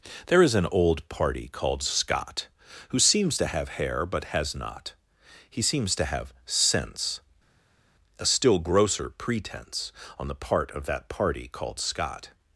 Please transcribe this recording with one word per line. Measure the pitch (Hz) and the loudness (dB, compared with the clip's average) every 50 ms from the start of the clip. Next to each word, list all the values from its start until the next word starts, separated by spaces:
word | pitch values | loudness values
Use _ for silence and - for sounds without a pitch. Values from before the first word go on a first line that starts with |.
| - - - - - | -16 -16 -16 -16 -2
There | - 165 185 | 4 6 8
is | 180 139 110 | 8 8 6
an | 101 85 - | 4 2 4
old | - 95 87 85 82 78 - _ | 4 6 6 6 4 2 -2 _
party | - - 80 71 - 58 60 | -2 0 0 0 0 -2 -8
called | 62 - - - 67 67 65 - | -10 -6 -2 -2 -2 0 -2 -4
Scott, | - - - - - - - - - - - - - _ _ - - - - - _ | -2 -2 -2 0 0 -2 -2 -2 -6 -8 -10 -10 -10 _ _ -20 -20 -20 -20 -10 _
Who | - 131 | 2 4
seems | - - - 214 202 170 - | 4 6 6 4 4 2 2
to | - 85 | 0 0
have | 73 - 82 71 71 | 0 0 -2 -4 -4
hair | - - 76 65 62 65 78 | -4 -2 -2 -2 0 -2 -2
but | 90 95 80 - - - | -2 -2 -4 -4 -2 -2
has | 82 76 69 - | -2 -2 -2 -4
not: | 67 57 55 57 - _ - - _ _ _ _ _ _ - - - - | -6 -8 -8 -10 -10 _ -16 -16 _ _ _ _ _ _ -20 -20 -20 -20
He | _ - 123 | _ -4 -2
seems | 113 - - 143 113 92 - | 0 0 0 0 0 -2 -2
to | - 80 | -2 -2
have | 69 73 64 - - - - _ | -2 -2 -6 -6 -8 -14 -20 _
sense, | - - - - - - 87 58 52 - - - - - - _ _ _ _ _ _ _ _ _ _ _ _ _ _ _ _ _ _ _ - | -4 0 2 2 2 2 0 -2 -4 -8 -6 -6 -6 -6 -8 _ _ _ _ _ _ _ _ _ _ _ _ _ _ _ _ _ _ _ -2
A | - | 0
still | - - - 143 127 101 87 | 0 2 4 6 6 6 4
grosser | 82 87 87 98 104 98 - - 65 58 | 2 4 4 4 6 4 2 -4 -6 -10
pretense | - - - - 120 110 - - - 117 - - - - - - _ - - - - - | -10 -8 -4 -4 -4 -4 -4 -8 -12 -12 -14 -10 -8 -8 -8 -8 _ -16 -18 -16 -10 -10
On | 69 71 | -8 -8
the | 67 | -8
part | - - - 107 85 71 - | -10 -2 0 0 0 0 -2
of | - 73 73 | -8 -8 -6
that | 78 73 65 - _ | -4 -6 -6 -6 _
party | - - 104 87 - 62 62 62 | -4 0 0 0 0 -2 -8 -12
called | - - - 60 - - | -10 -8 -8 -8 -6 -6
Scott. | - - - - 82 65 - - - - _ _ _ _ _ | -6 -6 -4 -4 -6 -6 -6 -12 -16 -20 _ _ _ _ _